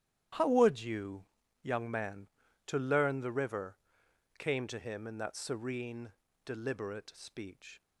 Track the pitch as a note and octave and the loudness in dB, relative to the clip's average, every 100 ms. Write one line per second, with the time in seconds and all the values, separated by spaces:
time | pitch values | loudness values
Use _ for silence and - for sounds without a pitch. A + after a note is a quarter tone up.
0 | _ _ _ - D#4+ B3 A#3 B2 A#2 A2 | _ _ _ 2 6 8 8 6 -4 -2
1 | G2 G2 G2 _ _ _ C3+ A#2+ A#2 A2+ | -4 -8 -14 _ _ _ -2 0 0 -2
2 | G2+ G2+ G2 _ _ _ - C#3+ C3 C#3+ | -2 -6 -16 _ _ _ -4 -2 4 4
3 | C#3+ C3+ B2 A#2+ C3 G#2+ F#2+ - _ _ | 4 2 -2 -2 0 -2 -6 -12 _ _
4 | _ _ _ _ D#3 C3+ A#2+ A#2 A#2 G#2 | _ _ _ _ -2 0 -2 -6 -6 -6
5 | A2 A2 A2 - - A#2+ B2 B2 A#2+ A#2 | -6 -6 -6 -6 -4 -4 -2 -4 -6 -10
6 | A#2+ _ _ _ - A2+ A#2+ A#2 G2+ G#2 | -12 _ _ _ -10 -4 -4 -4 -4 -6
7 | - - - - G2 - - - _ _ | -10 -18 -14 -10 -12 -12 -20 -20 _ _